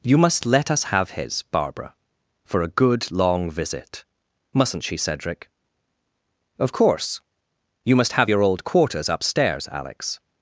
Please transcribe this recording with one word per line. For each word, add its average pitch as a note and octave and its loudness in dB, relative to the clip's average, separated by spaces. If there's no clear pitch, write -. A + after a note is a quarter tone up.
You B2+ 4
must E3+ 2
let C3 2
us D3 -2
have F#2+ 0
his, - -8
Barbara, C#2 -6
for - 0
a E2+ 0
good A#2+ 0
long F2+ 0
visit. D#2 -8
Mustn't B2+ 0
she, - -6
Cedric?" - -6
"Of C3 0
course. - 2
You B2+ 4
must B2 2
have A2+ 2
your G2+ 4
old F#2+ 2
quarters C#3 0
upstairs, E2 -2
Alex." - -10